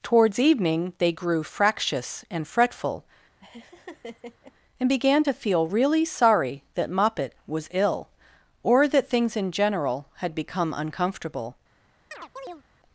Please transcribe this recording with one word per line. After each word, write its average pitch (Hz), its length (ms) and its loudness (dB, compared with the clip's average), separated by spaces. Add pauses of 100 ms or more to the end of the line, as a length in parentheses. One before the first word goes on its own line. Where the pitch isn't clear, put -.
Towards 226 360 4
evening 185 580 2
they 175 140 2
grew 165 320 -2
fractious - 840 -4
and 160 200 -6
fretful, 233 580 -2 (1700)
and 262 80 0
began 269 380 4
to 285 100 0
feel 170 340 0
really 277 400 2
sorry 170 600 2 (100)
that 165 160 -2
Moppet 196 420 0 (140)
was 156 240 -6
ill, 185 380 -2 (520)
or 269 280 4
that 269 180 2
things 233 320 -2
in 190 160 -2
general 151 540 0 (180)
had 160 100 -4
become 160 380 -4
uncomfortable. 151 880 -6 (1400)